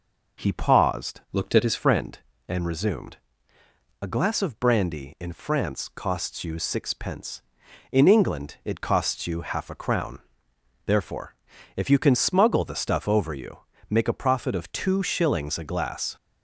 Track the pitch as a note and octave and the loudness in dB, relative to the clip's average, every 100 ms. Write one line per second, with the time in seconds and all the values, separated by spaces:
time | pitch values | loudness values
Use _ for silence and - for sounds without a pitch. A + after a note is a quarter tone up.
0 | _ _ _ - G2+ - - B2 D2 A1 | _ _ _ -4 -2 0 4 4 4 0
1 | - - _ G2 - - A2+ - C#3+ G2 | -10 -14 _ -4 2 2 2 0 2 2
2 | A1+ - _ _ - F2+ E2+ D#2+ G#2 C#2 | 0 -12 _ _ -6 -2 -2 -2 -2 -2
3 | G1+ - _ _ _ _ _ _ _ _ | -8 -18 _ _ _ _ _ _ _ _
4 | F#2+ A2 F3+ A3 E3+ A2+ A#2+ A2+ F2+ D2+ | -4 0 0 0 -4 0 2 4 2 -2
5 | C#2 - F2 - - D3+ E2 C2+ - - | -10 -10 -10 -8 -2 0 0 -4 -12 -6
6 | G2 F2+ - - E2+ E2 - A#2 - - | -4 -4 -6 -8 -6 -4 -4 -4 -6 -6
7 | G2+ - - - _ _ - - _ C3 | -6 -6 -10 -16 _ _ -20 -20 _ 4
8 | D3+ A3 C#3+ D2 C#2+ - - F2 - F#2+ | 6 6 4 -2 -6 -8 -8 -6 0 0
9 | - - - E2 D#2+ D2+ - D#2 - A2 | 0 -6 -6 -6 -4 -6 -6 -8 -2 -2
10 | A2+ A#2 _ _ _ _ _ _ - G#2 | -2 -10 _ _ _ _ _ _ 0 0
11 | - C2 G1+ _ _ - - - F#2+ C#3 | 0 -10 -10 _ _ -20 -12 -6 2 4
12 | D3 B2 - F#3 A3+ G#2+ D#2+ C#2+ - E2 | 6 4 2 4 4 2 -2 -4 -2 -2
13 | - G#2+ D#2+ C#2+ A#1+ - _ _ - G#2+ | 2 2 2 -8 -10 -14 _ _ 0 0
14 | A2+ G#2+ C3 C3 - F#2+ - - - F#3+ | 0 0 0 0 0 -4 -6 -4 -2 0
15 | F#3+ - E3 F2+ D2 D#2 D2+ F2 D#2 - | -2 0 2 2 -2 -6 -4 -4 -4 -6
16 | - - _ _ | -8 -10 _ _